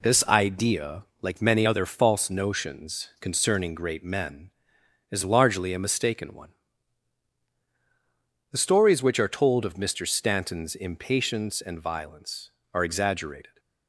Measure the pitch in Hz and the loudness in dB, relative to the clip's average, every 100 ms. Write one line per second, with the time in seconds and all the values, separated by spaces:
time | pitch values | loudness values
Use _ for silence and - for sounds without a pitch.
0 | 113 123 - 107 101 95 117 90 73 85 | 4 2 6 4 4 0 0 0 -4 -10
1 | - _ 92 92 110 110 110 104 92 - | -16 _ -8 0 2 4 4 2 -2 2
2 | 117 104 - 95 101 101 80 71 78 - | 4 4 -2 -2 -2 -4 -6 -10 -12 -12
3 | - _ 95 87 - 101 87 82 85 80 | -12 _ -6 -2 0 0 -2 -4 -6 -6
4 | 87 95 78 71 90 _ _ _ _ _ | -4 -4 -4 -10 -20 _ _ _ _ _
5 | _ 101 95 117 131 98 92 92 98 - | _ -6 0 4 4 2 -4 -4 -4 -2
6 | 120 113 73 - 71 _ _ _ _ _ | -2 -4 -10 -14 -20 _ _ _ _ _
7 | _ _ _ _ _ _ _ _ _ _ | _ _ _ _ _ _ _ _ _ _
8 | _ _ _ _ _ - - 190 220 156 | _ _ _ _ _ -6 4 6 6 6
9 | 131 120 104 - 139 123 107 90 98 - | 2 2 -2 2 4 4 -2 -4 -4 -4
10 | 87 - 113 98 90 87 80 - 95 82 | -4 -2 0 0 -2 -8 -8 -8 -8 -8
11 | - 131 - 113 107 - 92 85 80 80 | -2 -2 0 -4 -4 -6 -8 -8 -6 -6
12 | 76 76 - - - _ _ 90 87 82 | -10 -16 -14 -14 -16 _ _ -2 -2 0
13 | 101 92 78 71 - _ _ _ | -2 -2 -8 -12 -20 _ _ _